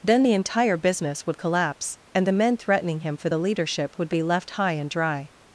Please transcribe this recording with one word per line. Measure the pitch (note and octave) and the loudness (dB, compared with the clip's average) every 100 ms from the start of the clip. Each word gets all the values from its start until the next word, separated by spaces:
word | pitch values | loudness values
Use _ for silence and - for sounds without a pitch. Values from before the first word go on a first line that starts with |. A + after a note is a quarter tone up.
Then | F#3+ A#3+ | 4 4
the | B3+ | 6
entire | G3+ F#3+ A3+ A#3 E3+ | 4 2 0 2 2
business | F3+ F#3 D3+ C#3+ - | 0 0 -4 -4 -6
would | D#3 | -4
collapse | E3+ F3 E3 - - - _ | -2 0 -2 -4 -10 -10 _
and | F#3+ F#3+ | 0 2
the | |
men | F#3+ A3+ A#3+ | 2 2 0
threatening | - G3 F3 D#3 | 0 0 0 -4
him | D#3 D3 | -6 -4
for | E3 | -2
the | E3 | 0
leadership | F3+ G3+ D#3+ - C#3+ - | 0 -2 -2 -2 -4 -4
would | E3 | -2
be | E3 | 0
left | D#3+ F3 - | 0 -2 -2
high | - F#3+ | -2 -2
and | D3+ D3 | -2 -4
dry. | E3 D#3+ C#3+ D3 - - | -2 -2 -2 -8 -20 -20